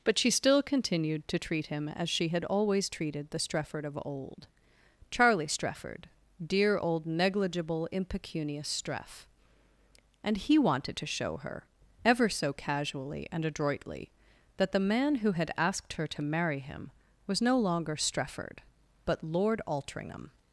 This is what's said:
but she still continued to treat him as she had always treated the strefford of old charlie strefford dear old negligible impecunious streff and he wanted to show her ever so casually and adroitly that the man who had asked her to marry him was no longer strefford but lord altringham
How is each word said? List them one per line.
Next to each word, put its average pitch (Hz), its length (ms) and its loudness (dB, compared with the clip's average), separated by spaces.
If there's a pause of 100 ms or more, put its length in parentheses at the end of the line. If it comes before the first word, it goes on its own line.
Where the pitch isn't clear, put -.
but 220 140 4
she 254 120 4
still 277 340 6
continued 160 640 0
to 175 120 0
treat 160 280 -2
him 147 200 -2
as 165 220 -4
she 170 200 0
had 170 160 0
always 196 440 2
treated 147 400 -4
the 160 100 -6
strefford 151 460 -4
of 143 180 -6
old 139 440 -10 (640)
charlie 214 360 6
strefford - 640 -6 (360)
dear 196 360 4
old 165 240 0
negligible 170 840 0
impecunious 151 800 -4
streff - 580 -6 (960)
and 214 140 0
he 294 200 6
wanted 160 400 4
to - 80 -8
show 87 320 -2
her - 280 -8 (400)
ever 240 240 6
so 143 240 -2
casually 143 760 -6
and 160 120 -4
adroitly 147 640 -4 (460)
that 190 160 2
the 196 80 2
man 240 380 2
who 208 160 2
had 165 240 0
asked - 360 -2
her 156 140 -4
to - 140 -6
marry 151 380 0
him - 320 -12 (360)
was 190 140 0
no 247 180 4
longer 170 380 0
strefford - 640 -4 (440)
but - 180 0
lord 190 440 0
altringham - 640 -8 (220)